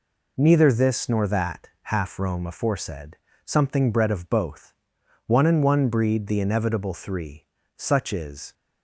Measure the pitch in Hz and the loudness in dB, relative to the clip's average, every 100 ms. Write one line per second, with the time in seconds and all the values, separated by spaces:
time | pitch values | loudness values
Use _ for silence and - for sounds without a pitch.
0 | _ _ _ - 151 165 156 117 131 123 | _ _ _ 2 4 6 6 4 0 0
1 | - 113 101 98 87 76 - _ - 107 | -2 0 0 0 -2 -6 -18 _ -4 -4
2 | 92 - 95 90 87 - 113 95 - 73 | -4 -4 -4 -4 -6 -4 -4 -4 -8 -12
3 | 73 - _ _ - 151 139 139 131 113 | -14 -20 _ _ -2 0 0 0 2 2
4 | 110 98 87 113 82 - - _ _ _ | 0 -2 -2 -2 -2 -10 -20 _ _ _
5 | _ _ - 120 156 160 139 143 131 113 | _ _ 0 2 4 4 4 2 2 2
6 | 110 110 101 104 98 110 110 107 98 90 | 0 0 0 -2 0 0 0 -2 -4 -8
7 | - 92 78 73 _ _ _ _ - 139 | -6 -6 -6 -14 _ _ _ _ -2 -2
8 | - 95 76 71 - _ _ _ | 0 -6 -6 -12 -18 _ _ _